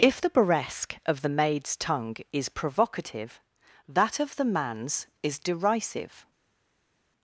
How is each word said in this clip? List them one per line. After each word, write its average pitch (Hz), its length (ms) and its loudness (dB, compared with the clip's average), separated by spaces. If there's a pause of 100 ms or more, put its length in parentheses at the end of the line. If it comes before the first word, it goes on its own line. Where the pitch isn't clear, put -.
If 254 220 4
the 349 80 0
burlesque 175 680 2 (100)
of 139 160 0
the 151 60 0
maid's 147 460 0
tongue 117 400 -4 (160)
is 139 180 -2
provocative, 139 920 -2 (480)
that 190 320 2
of 285 160 -4
the 277 80 0
man's 139 640 -2 (160)
is 147 180 -4
derisive. 196 840 -2 (1000)